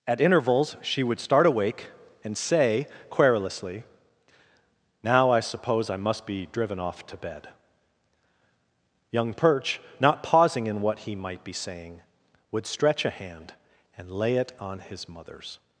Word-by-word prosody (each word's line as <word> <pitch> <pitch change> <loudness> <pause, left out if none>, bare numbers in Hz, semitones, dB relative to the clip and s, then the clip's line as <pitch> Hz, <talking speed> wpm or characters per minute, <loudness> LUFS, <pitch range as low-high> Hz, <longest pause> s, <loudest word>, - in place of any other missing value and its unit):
At 120 0 0
intervals 150 -5 +4
she 135 - -1
would 120 -2 -2
start - - +4
awake - - +1 0.3
and 105 -1 -7
say 140 -2 +2 0.2
querulously, 110 -8 +1 1.2
"Now 130 +3 +5
I 115 - +5
suppose 115 -1 -3
I 95 - -3
must 110 +2 -3
be 95 -4 -7
driven 110 -5 -4
off 90 -1 -7
to - - -14
bed." - - -12 1.6
Young 115 -1 -2
Perch, 160 0 +2 0.2
not 140 +3 +4
pausing 160 -8 +4
in 105 -1 -4
what 110 +1 -1
he 110 0 -9
might 95 -1 -10
be 95 - -13
saying, 85 -2 -10 0.5
would 110 - -4
stretch 150 0 +1
a - - +1
hand 85 -4 -14 0.4
and 90 +1 -16
lay 110 +6 -1
it 125 0 -2
on 95 -2 -10
his 95 -2 -13
mother's. 85 -2 -15
110 Hz, 150 wpm, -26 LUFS, 95-125 Hz, 1.6 s, Now